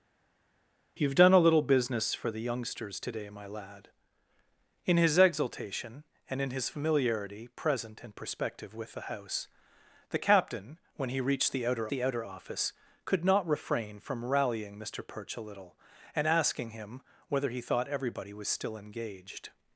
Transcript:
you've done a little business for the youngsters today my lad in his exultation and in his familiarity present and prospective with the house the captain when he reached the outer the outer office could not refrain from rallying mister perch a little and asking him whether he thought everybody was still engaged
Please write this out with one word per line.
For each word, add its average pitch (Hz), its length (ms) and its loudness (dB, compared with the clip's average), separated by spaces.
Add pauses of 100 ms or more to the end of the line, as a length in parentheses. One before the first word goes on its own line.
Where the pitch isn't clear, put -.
(1000)
you've 139 160 2
done 185 180 10
a 185 60 10
little 160 220 8
business 127 540 2
for 117 160 -4
the 110 100 -6
youngsters 117 580 -6
today 107 300 -6
my 104 160 -12
lad 101 440 -12 (920)
in 175 140 4
his 165 220 4
exultation 127 840 2 (240)
and 135 140 -2
in 139 80 0
his 135 200 -4
familiarity 117 760 0
present 113 580 -2
and 107 120 -14
prospective 110 580 -6
with 110 200 -8
the 117 80 -8
house - 460 -8 (640)
the 165 80 -2
captain 151 600 0 (160)
when 131 140 -2
he 131 100 -2
reached 135 320 0
the 120 160 -2
outer 113 220 0
the 127 160 0
outer 120 200 0
office 98 520 -6 (320)
could 170 180 2
not 190 240 4
refrain 113 500 -2
from 120 280 -4
rallying 120 520 0
mister - 240 -8
perch - 360 -10
a 117 40 -6
little 98 360 -12 (360)
and 151 140 0
asking 151 440 0
him 110 280 -10 (300)
whether 139 180 2
he 120 140 -2
thought 127 260 0
everybody 113 460 -4
was 104 160 -6
still 110 260 -4
engaged 104 760 -10 (240)